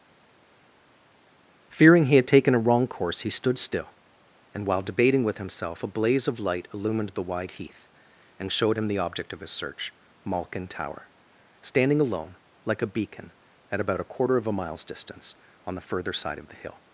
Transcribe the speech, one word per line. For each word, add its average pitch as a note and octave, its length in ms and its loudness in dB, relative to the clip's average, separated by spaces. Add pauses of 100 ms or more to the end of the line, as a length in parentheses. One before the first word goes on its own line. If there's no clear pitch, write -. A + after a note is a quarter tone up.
(1700)
Fearing E3 360 8
he C#3 100 6
had B2+ 100 8
taken C3+ 280 6
a A#2 60 4
wrong A#2+ 280 4
course, - 320 -4
he G#2+ 100 -4
stood B2+ 280 -2
still, - 320 -6 (600)
and G#2 140 -6
while F#2+ 160 0
debating A#2+ 400 2
with G#2+ 160 -2
himself F2+ 460 -8
a A2 40 -6
blaze A2+ 380 0
of A2+ 140 -4
light F2+ 340 -2
illumined G#2+ 360 -2
the G2+ 120 -6
wide F2+ 300 -6
heath, - 360 -16 (520)
and F#2+ 120 -4
showed A2 240 2
him A2 120 -4
the G2+ 100 -4
object E2+ 340 -6
of F2 80 -14
his - 120 -12
search, - 420 -10 (300)
Malkin F#2 420 -6
Tower, D2 440 -10 (520)
standing C#3 380 2
alone, F#2 360 -2 (300)
like A2 160 0
a G#2 100 -2
beacon, - 400 -6 (400)
at G2 80 -4
about G2 200 0
a F2 80 -6
quarter B2+ 280 0
of A2 120 -2
a G#2+ 40 -2
mile's E2+ 320 -6
distance, - 520 -14 (280)
on F2+ 120 -6
the F2 40 -10
further F#2 320 -4
side D2+ 280 -6
of D2+ 80 -20
the - 80 -20
hill. - 240 -16 (140)